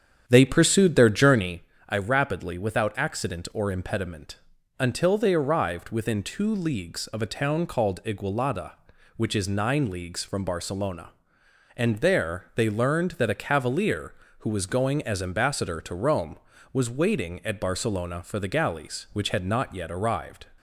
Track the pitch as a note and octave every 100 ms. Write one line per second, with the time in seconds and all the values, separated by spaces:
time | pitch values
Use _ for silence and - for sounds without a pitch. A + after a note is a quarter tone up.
0 | _ _ _ B2 C3+ - D#3+ - F#3+ C#3
1 | A#2 G2 C#3 B2+ F2+ E2+ - _ - G#2
2 | G2 C3+ C#3 F#2 F2 F2+ G#2+ A#2+ G#2+ -
3 | D3+ - G2 F2 - A2+ G2+ F#2 - G#2
4 | F2+ D#2 C#2 - - _ _ _ B2+ -
5 | F3 G#3 G#3+ E3+ C3+ D#3+ F2+ F2 - A2
6 | A2+ G#2 - - G#3 G#3+ E3 A#2 E2 -
7 | - A2 A2 - C#3+ D#3 E3+ - G#2 F#2
8 | - G2+ G2 G#2 C#3 G2+ D2+ - - -
9 | - - A2+ A2 F#2+ G2+ G#2+ D3 B2 F2+
10 | F2 F2 - G2+ F#2+ F2 - G2 G2+ E2+
11 | - _ _ _ _ _ _ - A#2+ G#2+
12 | E3 F3+ E2 F2 - - A2+ G#2 B2+ D#3+
13 | F3+ - A2+ G2 - C#3+ B2+ C#3 G#3 E2+
14 | C#2 - - - A2 G#2+ F#2 B2+ C3 C#3+
15 | A#2 G2 F#2 F2+ C3 C#3+ F2+ D#2+ - F2+
16 | C3 C3 D#2+ - _ - - C3 A#2+ B2+
17 | F3+ F#3+ E2+ F2 A2 G2 F#2+ F#2 A#2 F#2+
18 | F2 F2 - G#2 F#2+ D3 D3 E2 D2+ -
19 | - G#2 - G#2+ F#2 A2+ - F#2 D#2+ F2
20 | A2+ F#2+ C2+ - - -